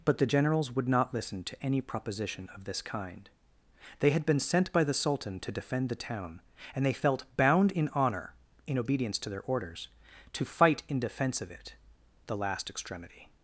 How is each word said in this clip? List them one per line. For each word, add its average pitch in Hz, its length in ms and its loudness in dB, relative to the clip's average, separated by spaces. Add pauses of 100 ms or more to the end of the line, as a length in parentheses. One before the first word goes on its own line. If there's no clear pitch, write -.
But 139 140 4
the 139 80 4
generals 143 460 2
would 123 160 0
not 127 260 4
listen 104 300 -6
to - 200 -10
any 135 180 0
proposition 101 720 -6
of 98 80 -14
this 98 180 -6
kind. 95 480 -8 (720)
They 143 120 6
had 156 140 0
been 147 140 4
sent 180 320 2
by 170 120 6
the 143 100 2
sultan 113 480 -2
to - 100 -6
defend 127 380 -2
the 120 60 -2
town, 92 460 -8 (340)
and 135 100 2
they 131 80 4
felt 135 320 2 (120)
bound 170 340 6
in 151 240 0
honor, 120 400 -2 (320)
in 131 120 -2
obedience 123 420 0
to - 100 -8
their 98 120 -6
orders, 98 460 -4 (460)
to - 100 -2
fight 160 440 4
in 139 120 -2
defense 127 420 -2
of 90 80 -8
it - 260 -16 (500)
the 113 100 -4
last 98 340 -4
extremity. - 600 -12 (140)